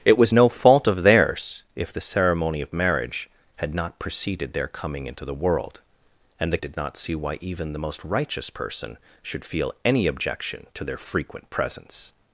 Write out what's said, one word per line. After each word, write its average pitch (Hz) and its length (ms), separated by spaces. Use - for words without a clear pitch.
It 110 140
was 117 160
no 120 180
fault 135 380
of 92 160
theirs - 600
if - 160
the 85 100
ceremony 82 600
of 65 120
marriage 80 560
had 78 180
not 85 240
preceded 80 540
their 69 160
coming 71 380
into - 180
the 69 100
world, 80 460
and 82 140
the - 40
Did - 200
not 73 200
see - 180
why 76 280
even 85 300
the 76 60
most 78 260
righteous 104 440
person - 500
should - 220
feel 73 300
any 120 220
objection - 680
to - 100
their 65 120
frequent - 540
presence. - 640